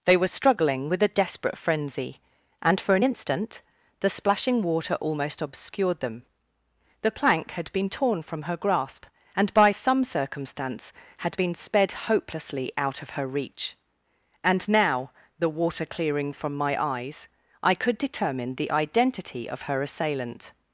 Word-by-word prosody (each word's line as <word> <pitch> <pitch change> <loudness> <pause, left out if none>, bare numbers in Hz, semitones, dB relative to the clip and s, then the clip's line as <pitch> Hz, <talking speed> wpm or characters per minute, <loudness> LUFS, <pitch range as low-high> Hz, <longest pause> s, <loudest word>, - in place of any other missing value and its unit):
They 180 0 +8
were 185 +1 +2
struggling 155 - +3
with 185 +4 +2
a - - +7
desperate 195 -2 0
frenzy, 145 - -3 0.4
and 170 +4 +4
for 195 - +3
an 190 - +4
instant 245 -3 0 0.4
the 195 - +2
splashing 215 +5 +3
water 165 -2 0
almost 150 0 -3
obscured 175 +5 -2
them. 120 -1 -6 0.8
The 220 - +2
plank 220 - +2
had 170 -2 -6
been 195 0 0
torn 220 - 0
from 155 0 -8
her 175 +3 -4
grasp, 175 -8 -1 0.3
and 200 0 +2
by 210 -1 +9
some 260 +6 +3
circumstance 135 - -3 0.3
had 170 +3 -3
been 180 -2 0
sped 195 +2 +3
hopelessly 160 - -2
out 135 -1 -2
of - - -12
her 140 - -4
reach. 135 0 -4 0.7
And 185 0 +4
now, 195 -12 +4 0.3
the 170 - +2
water 165 0 -2
clearing 145 -4 -2
from 145 0 -6
my 145 -1 0
eyes, 135 +3 -3 0.3
I 185 - +5
could 240 +4 0
determine 130 - -2
the - - -3
identity 155 - +1
of - - -8
her 140 -2 -2
assailant. 140 -4 -3
165 Hz, 155 wpm, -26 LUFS, 140-195 Hz, 0.8 s, by